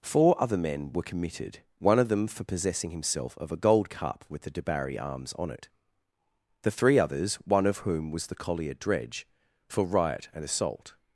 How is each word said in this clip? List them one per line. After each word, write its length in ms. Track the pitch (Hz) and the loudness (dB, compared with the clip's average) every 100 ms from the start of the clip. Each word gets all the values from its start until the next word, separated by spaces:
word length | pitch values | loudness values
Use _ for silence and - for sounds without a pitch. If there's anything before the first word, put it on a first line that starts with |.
Four 380 | - 151 165 175 | 2 4 6 6
other 160 | 120 98 | 2 0
men 360 | 82 71 71 | 0 -2 -4
were 100 | 85 | -6
committed: 560 | - 87 85 - - - _ _ | -4 -4 -4 -6 -12 -12 _ _
one 220 | 95 117 | 4 6
of 100 | 117 | 4
them 160 | 104 | 2
for 180 | 107 - | 0 -6
possessing 460 | - 90 92 87 85 | -6 -2 -2 -2 -6
himself 480 | 82 - - 64 - | -6 -4 -4 -6 -8
of 140 | 78 | -8
a 60 | 80 | 2
gold 340 | 107 110 98 | 6 6 4
cup 340 | - 73 - - | -4 -6 -6 -10
with 120 | 73 | -12
the 100 | - | -8
Debarry 480 | 78 71 73 67 57 | -6 -4 -2 -2 -6
arms 340 | 69 65 65 | -6 -8 -8
on 180 | - 85 | -6 -6
it; 180 | 62 - _ _ _ _ _ _ _ _ _ | -8 -16 _ _ _ _ _ _ _ _ _
the 80 | 110 | -4
three 260 | - 123 139 | 2 4 6
others, 380 | 78 71 98 | 4 0 -2
one 320 | - - 101 98 | -4 2 4 4
of 180 | 101 | 0
whom 240 | 104 80 78 | -2 -2 -2
was 160 | 80 | -6
the 100 | - | -8
collier 380 | - - 85 76 | -8 -4 -4 -4
Dredge, 540 | 65 101 87 58 - - _ _ _ _ | -4 -2 -2 -2 -12 -14 _ _ _ _
for 180 | - | -2
riot 420 | 92 95 82 58 - | 2 2 2 -2 -8
and 100 | 80 | -10
assault. 520 | 73 - 85 50 - - _ | -6 -2 -2 -4 -16 -20 _